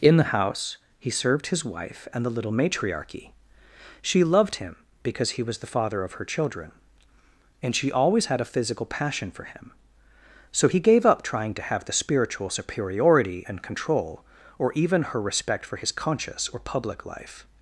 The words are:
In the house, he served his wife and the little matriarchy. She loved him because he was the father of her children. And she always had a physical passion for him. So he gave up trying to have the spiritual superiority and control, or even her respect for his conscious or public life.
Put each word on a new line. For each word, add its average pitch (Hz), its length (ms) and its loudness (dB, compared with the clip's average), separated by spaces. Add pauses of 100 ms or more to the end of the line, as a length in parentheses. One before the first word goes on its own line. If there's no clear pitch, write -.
In 156 160 8
the - 160 4
house, - 440 -2 (200)
he 127 140 -6
served 135 360 0
his 170 160 -2
wife 87 480 -10
and 120 140 -4
the 123 60 -2
little 110 200 -4
matriarchy. 107 840 -4 (680)
She - 220 4
loved 190 320 4
him 87 240 -10 (260)
because 117 280 -2
he 127 120 -4
was 113 160 -4
the - 80 -14
father 107 380 -2
of 90 100 -8
her 101 100 -10
children. 90 460 -4 (920)
And 123 120 -2
she 135 160 -2
always 180 360 4
had 127 140 -2
a 117 100 -4
physical 117 360 -2
passion 139 460 -6
for - 100 -14
him. - 300 -18 (800)
So - 160 4
he 180 140 6
gave 220 260 8
up - 160 6
trying 107 320 -4
to - 80 -8
have - 240 -4
the - 80 -6
spiritual 113 560 0
superiority 101 960 2
and 95 140 -8
control, 107 640 -4 (320)
or 127 160 0
even 165 300 2
her 123 180 -4
respect 101 440 -4
for - 120 -8
his - 140 -4
conscious - 580 -4
or 123 100 -10
public 113 460 -6
life. - 400 -14 (160)